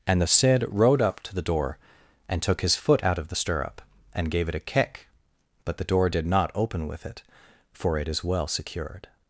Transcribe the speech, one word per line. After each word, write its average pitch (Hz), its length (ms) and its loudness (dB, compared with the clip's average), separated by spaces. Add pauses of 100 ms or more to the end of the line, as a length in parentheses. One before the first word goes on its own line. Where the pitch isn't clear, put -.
And 90 140 4
the 85 60 2
Cid 131 400 4
rode 123 340 4
up 104 200 0
to - 140 -14
the 90 60 -2
door, 78 360 -2 (500)
and 90 140 -2
took - 200 0
his 92 140 0
foot - 300 2
out 90 160 0
of 78 100 -8
the 85 60 -8
stirrup, - 480 -4 (320)
and 82 180 -2
gave 85 180 0
it 78 60 -6
a - 40 -4
kick, - 480 -2 (580)
but - 120 -4
the - 60 -6
door 92 260 2
did 82 180 0
not 92 280 2
open 92 340 -2
with 80 180 -12
it, - 160 -12 (500)
for 80 260 0
it 73 100 -2
is 78 160 -4
well 87 240 -2
secured. - 600 -8 (220)